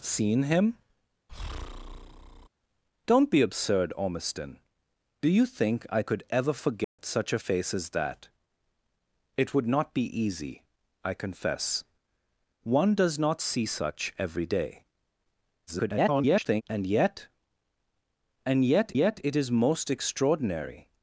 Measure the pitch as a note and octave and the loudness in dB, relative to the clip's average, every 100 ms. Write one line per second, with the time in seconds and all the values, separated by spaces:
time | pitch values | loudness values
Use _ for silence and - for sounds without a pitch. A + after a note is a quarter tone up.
0 | - - G#2 A#2 C#3 E3 G#3+ A#3 _ _ | -4 0 2 2 4 4 4 0 _ _
1 | _ _ _ - - B1 B1 B1+ B1+ B1+ | _ _ _ -12 -10 -8 -10 -12 -14 -16
2 | B1 B1+ C2 - - _ _ _ _ _ | -18 -20 -20 -20 -20 _ _ _ _ _
3 | - B3 C#4+ D3+ G#2+ - - G2 F2 - | 4 6 6 6 4 2 0 2 2 -2
4 | F#2+ E2 - - C#2+ B1+ _ _ _ _ | -4 -4 -6 -8 -10 -14 _ _ _ _
5 | _ _ D3 G3 B3 - G#2+ A#2 - A2 | _ _ 2 4 2 2 0 0 -2 -4
6 | G#2 G#2 - B2 C3 C#3 - G#2 G#2+ _ | 0 -4 -2 -2 0 -2 -4 -2 -8 _
7 | - A#2 - - - F2+ - G2 E2 E2+ | -4 -4 -2 -4 0 -2 0 -6 -4 -4
8 | D2 C2+ - _ _ _ _ _ _ _ | -4 -8 -20 _ _ _ _ _ _ _
9 | _ _ _ - C3 C#3 A#2 C#3 D#3 - | _ _ _ -4 0 0 2 0 0 -2
10 | A#2 A2+ A2 E2 C#2+ - _ _ _ _ | -2 -2 -2 -4 -10 -12 _ _ _ _
11 | F#2 F#2+ G2 F2+ - C#2 - - - _ | -8 -6 -8 -4 -4 -2 -4 -6 -8 _
12 | _ _ _ _ _ _ A2+ C3 G3 G3+ | _ _ _ _ _ _ 0 2 4 4
13 | F3+ D3 D3+ C#3 - C3 G#2+ - D#2 - | 2 2 0 0 -4 -4 -4 -2 -4 -4
14 | - - F#2 E2 E2 G2 C#2 - _ _ | -8 -4 -4 -4 -2 -2 -2 -8 _ _
15 | _ _ _ _ _ _ - E2+ G2+ G#2+ | _ _ _ _ _ _ -10 -6 -2 0
16 | F3+ C#3 C3+ G3 - G#2+ - G#2+ F#2 G#2+ | 2 2 2 2 2 -2 -2 -4 0 2
17 | F#3+ - - _ _ _ _ _ _ _ | 2 -2 -20 _ _ _ _ _ _ _
18 | _ _ _ _ - C3 B2+ E3 A3 B2+ | _ _ _ _ -2 2 4 2 2 0
19 | F#3 A3 C#3+ D3 C3 A#2+ B2 D#3+ - C3+ | 0 0 -2 -2 0 2 2 0 -2 -4
20 | - - C3+ E3 A#2 E2 C#2 B1 - _ | -4 0 2 2 0 -4 -6 -12 -20 _